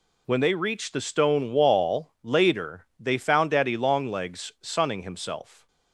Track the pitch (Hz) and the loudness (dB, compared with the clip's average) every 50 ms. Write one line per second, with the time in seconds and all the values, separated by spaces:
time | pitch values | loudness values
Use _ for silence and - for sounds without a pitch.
0 | _ _ _ _ _ - 123 127 139 170 190 170 175 214 226 208 - - - 139 | _ _ _ _ _ -2 0 2 2 2 0 0 -2 -4 -4 -6 -8 -8 -6 -6
1 | - - - - 151 147 147 147 135 113 120 143 147 139 113 95 87 82 98 143 | -8 -4 0 2 4 4 4 2 0 0 2 4 6 6 6 4 4 0 -2 -4
2 | 160 _ _ _ - 117 131 165 185 185 139 104 85 76 82 90 _ _ _ _ | -4 _ _ _ -6 0 2 4 4 4 2 0 -6 -10 -12 -16 _ _ _ _
3 | 113 131 131 123 - - 147 151 160 151 151 143 139 127 117 113 123 131 139 139 | -4 -2 -2 -2 0 2 2 2 2 2 2 0 0 0 -2 -2 0 0 0 0
4 | 139 120 101 95 90 90 87 87 - - _ _ - - - 165 165 143 110 95 | -2 -4 -4 -6 -6 -8 -10 -12 -14 -16 _ _ -14 -6 -2 -2 -2 -2 -2 -8
5 | 87 95 87 - - 95 82 - - _ - _ _ _ _ _ _ _ | -8 -12 -12 -10 -8 -8 -8 -10 -12 _ -20 _ _ _ _ _ _ _